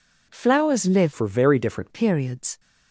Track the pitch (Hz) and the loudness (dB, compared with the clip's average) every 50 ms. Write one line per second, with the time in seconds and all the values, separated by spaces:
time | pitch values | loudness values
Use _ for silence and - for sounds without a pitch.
0 | _ _ _ _ _ _ - - - 233 262 294 311 311 277 214 - 185 185 196 | _ _ _ _ _ _ -20 -2 0 2 2 2 2 0 -2 -2 0 0 2 2
1 | 180 156 - - 113 101 98 123 127 143 147 127 113 107 - - 95 _ - - | 2 0 -2 -4 -6 -4 0 2 4 4 4 2 0 -4 -6 -6 -12 _ -6 -2
2 | 233 220 180 147 131 127 123 123 - - - _ _ _ _ _ _ _ | -2 0 0 -2 -2 -6 -8 -10 -12 -14 -14 _ _ _ _ _ _ _